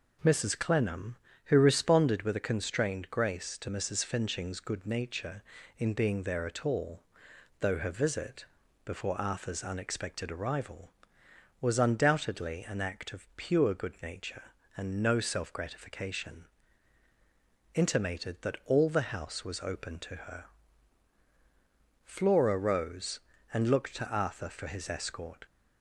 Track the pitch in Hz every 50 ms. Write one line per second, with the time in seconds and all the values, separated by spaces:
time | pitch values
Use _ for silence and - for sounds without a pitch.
0 | _ _ _ _ - 160 151 - - 104 - - - - 170 151 123 87 82 87
1 | 95 113 120 _ _ - - _ _ - 147 139 139 139 135 - - - 165 160
2 | 160 135 110 95 98 107 104 104 - - 117 104 - - - - 117 98 95 95
3 | 92 - - 120 117 107 90 90 - - - - - - 101 101 - - 107 -
4 | - - - 120 113 104 - - 87 90 92 - _ - 110 92 - 104 113 120
5 | 123 120 - - - 87 92 104 _ - - - - - _ - 120 110 107 117
6 | 113 104 101 98 90 98 87 85 85 85 - - - 147 131 95 82 82 85 -
7 | _ _ _ - - - - - - _ _ _ - 101 92 80 80 90 87 101
8 | 139 156 143 - 80 - - - - _ _ _ _ _ _ _ _ - 95 -
9 | - 101 90 - 98 101 95 95 - - 85 - - 92 92 92 92 - - -
10 | - 90 - - 95 85 85 85 98 120 143 143 - - 85 82 90 - _ _
11 | - _ _ _ _ - - - - _ _ _ - 123 113 123 123 120 113 110
12 | 143 147 156 151 - - 92 - 87 82 82 87 - - 101 98 98 95 95 -
13 | - - - 95 - _ _ - - - 175 165 143 107 95 - - 90 - -
14 | - 85 87 92 - - - - - - _ _ _ _ _ - 98 98 95 101
15 | 107 113 120 117 110 - - 98 82 - _ - 85 82 - - - - - -
16 | 98 98 92 - - 85 82 82 87 _ _ _ _ _ _ _ _ _ _ _
17 | _ _ _ _ _ _ _ _ _ _ _ _ _ _ _ 160 175 170 - 123
18 | 101 87 87 82 - 90 87 _ - 101 90 - _ - 131 143 160 156 156 160
19 | 127 - - 92 76 - - - - 90 87 - 92 95 92 - - - 82 82
20 | - - - 85 - - 85 90 - - _ _ _ _ _ _ _ _ _ _
21 | _ _ _ _ _ _ _ _ _ _ _ _ _ _ _ _ _ _ _ _
22 | _ - - - 185 190 202 170 131 110 98 95 98 104 98 90 82 82 87 92
23 | - - - - _ _ _ _ _ _ - 113 113 117 135 131 - - - -
24 | 120 - 113 104 98 87 - - - 90 - - - 82 90 95 87 - 85 82
25 | - - - - 85 82 - _ - _ _ _ _ _ _ _